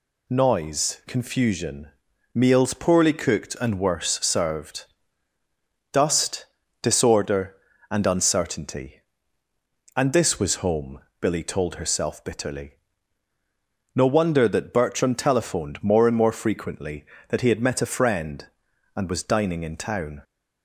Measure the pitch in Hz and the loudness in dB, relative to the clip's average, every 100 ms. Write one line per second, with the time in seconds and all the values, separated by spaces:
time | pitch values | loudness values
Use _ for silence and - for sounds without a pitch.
0 | _ _ _ 127 131 101 78 76 - - | _ _ _ 2 2 2 -2 -4 -6 -6
1 | - 127 120 131 120 87 82 71 73 _ | -6 -6 -4 0 0 0 -6 -10 -16 _
2 | _ _ _ 120 127 127 131 - - 170 | _ _ _ 2 4 4 2 0 2 4
3 | 160 151 - 104 - - 120 98 95 85 | 4 2 0 0 -2 -4 -4 0 0 0
4 | - - - 104 82 78 73 - - _ | -4 -4 -2 0 0 -4 -8 -16 -18 _
5 | _ _ _ _ _ _ _ _ _ 139 | _ _ _ _ _ _ _ _ _ 0
6 | 151 - - - - _ _ _ 120 - | 2 0 -2 -8 -16 _ _ _ 0 4
7 | 123 110 98 98 92 _ _ _ _ 107 | 6 4 4 -2 -2 _ _ _ _ 0
8 | 98 92 - 95 82 - 73 71 67 - | 0 2 0 0 -4 -8 -10 -12 -12 -18
9 | _ _ _ _ _ _ _ _ _ - | _ _ _ _ _ _ _ _ _ 0
10 | 135 170 165 - 95 - 95 80 67 67 | 2 4 2 0 -2 0 -2 -2 -6 -14
11 | _ _ 98 85 78 98 90 - 82 - | _ _ -2 -2 -4 -2 -4 -4 -6 -4
12 | 80 - - 85 82 71 73 _ _ _ | -4 -6 -12 -8 -8 -8 -12 _ _ _
13 | _ _ _ _ _ _ _ _ _ 131 | _ _ _ _ _ _ _ _ _ 2
14 | 131 147 165 143 113 95 - 123 120 - | 4 4 4 4 4 2 0 0 0 0
15 | 131 120 147 123 - 90 73 73 101 107 | -2 0 0 0 0 -6 -6 -6 2 4
16 | 117 117 113 - 113 98 - - 76 76 | 4 4 2 2 -4 -2 -8 -10 -10 -10
17 | _ - _ 110 123 104 123 123 123 - | _ -20 _ 0 2 2 0 0 -4 0
18 | 123 95 78 73 - _ _ _ _ - | 2 2 -4 -10 -16 _ _ _ _ -6
19 | 90 87 - 110 101 85 82 82 - 104 | -4 -4 0 0 0 -4 -6 -8 -6 -6
20 | 76 71 - _ _ _ | -6 -12 -18 _ _ _